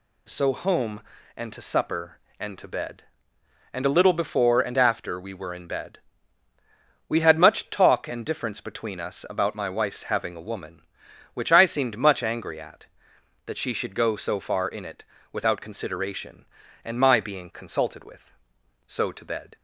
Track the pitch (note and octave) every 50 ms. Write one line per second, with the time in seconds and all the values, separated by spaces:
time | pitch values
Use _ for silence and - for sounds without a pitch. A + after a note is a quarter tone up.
0 | _ _ _ _ _ - - - C#3+ C#3 B2+ - - F#3+ F#3 D3 A#2+ A2 G#2 G#2+
1 | - - - - - - _ - A#2 A2+ - - - - - C#3 A#2+ - F#2+ F2
2 | F2 F2+ - _ _ _ _ _ G#2 G#2 G2 - - F#2 F#2 F2+ E2+ - - -
3 | _ _ _ _ _ _ _ _ _ _ _ _ _ _ - C3 C3 C#3 C#3+ E3+
4 | - F#3+ E3 D#3 D#3+ - - C#3 A#2+ A#2+ A#2+ B2 - B2 B2 C3 B2+ A#2+ A2+ -
5 | - G2+ F2+ F2+ F2+ G2 G2 F2+ F#2+ F2+ F2 F2+ F2 E2+ F#2 E2 D#2+ - - -
6 | _ _ _ _ _ _ _ _ _ _ _ _ _ _ _ _ _ _ _ _
7 | _ _ D#3 D#3+ D#3+ E3 D#3+ D#3+ F3 G3+ - - - _ - - F#3+ D#3 B2+ -
8 | - - B2 A#2+ A2+ - - - - A2 G2+ - _ G#2+ - - - G#2+ F#2+ F2+
9 | F2 F2+ - - - - G#2 G#2+ G2+ G#2 - G#2 G2+ F#2+ F#2 G#2+ A2 G2+ - -
10 | - - A2 G2 - F2+ F2 E2+ E2+ G2+ A#2 G2 D#2+ D#2 E2 E2+ _ _ _ _
11 | - - - - - _ _ B2+ A2+ - E3 F3 F#3+ E3+ - D3 C3 A#2+ G2+ G#2
12 | C3+ D3+ C#3 - B2 A2 A2+ A#2 - F2 D#2+ D#2 D#2 D#2 - _ - _ _ _
13 | _ _ _ _ _ _ _ _ _ - G#2 - - C3 A2+ - - G#2+ G2 A#2
14 | A#2 A#2 G#2+ G2+ - - G#2+ G2 - - G2+ F#2+ F#2 - - G#2+ F#2+ E2 D#2+ -
15 | - _ _ _ _ _ - G#2+ - A2+ A2 - - A2 G#2 - - G2+ F#2 F2+
16 | F#2+ G2+ G2 - - C#2+ - E2 - _ _ - - - - _ _ - A#2 A#2+
17 | C3 C3+ B2+ A2+ G2+ G#2+ G2 F#2 F2+ F2 _ - F#2+ - - C#3+ B2+ A#2 - F2+
18 | - - - - _ _ _ _ _ _ _ _ _ _ _ _ _ _ - -
19 | A2 F#2+ F2+ - - D#2+ E2+ D2+ D#2 E2 - _